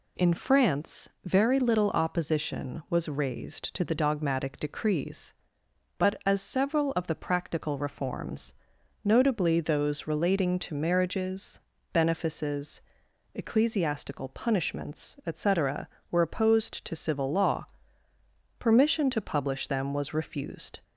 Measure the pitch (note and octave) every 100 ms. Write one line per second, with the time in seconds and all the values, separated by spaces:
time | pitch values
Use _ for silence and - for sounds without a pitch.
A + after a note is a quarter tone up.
0 | _ - F3 E3+ - C#4 A3 C#3+ - -
1 | - _ E3 F#3 A3+ C4+ A#3+ A3 G#3 -
2 | E3 - D#3+ D3+ - C3+ C3 C#3+ - F3
3 | D#3+ C#3 C#3 - C#3+ - - - E3+ D#3
4 | D3+ D3+ D3+ C3 C3+ - D3+ - G#3+ F3
5 | - - - _ _ _ _ _ _ _
6 | G3 - - G3 - C4 C#4 D4+ C#4+ -
7 | - D#3 - F3+ - E3 - C#3 C#3+ -
8 | C3 - - C3 - - _ _ _ _
9 | G3+ A3+ C4 A3+ F3 E3 D#3 D3 D3 D3
10 | - D3+ F3 F#3+ F3+ F3+ - C#3+ D#3+ F3+
11 | F3+ F#3+ F#3 F#3+ - - _ _ _ E3
12 | E3 E3 D#3+ - D3 D3 C#3+ - _ _
13 | _ _ _ A3 - A3 A3+ G#3+ D#3+ D3
14 | - - C3+ - - G3+ - D3+ D3 -
15 | - - - - G#3 F#3+ C#3 D3 - _
16 | _ E3+ E3 - A3 A3+ - - - E3
17 | - D3 C3+ F3 F3+ - - - - _
18 | _ _ _ _ _ _ A#3 A3+ D4+ -
19 | C#4 A#3 - D3 C3+ C3+ - C3+ C3+ C#3+
20 | C#3+ D3+ - C#3+ - - - - _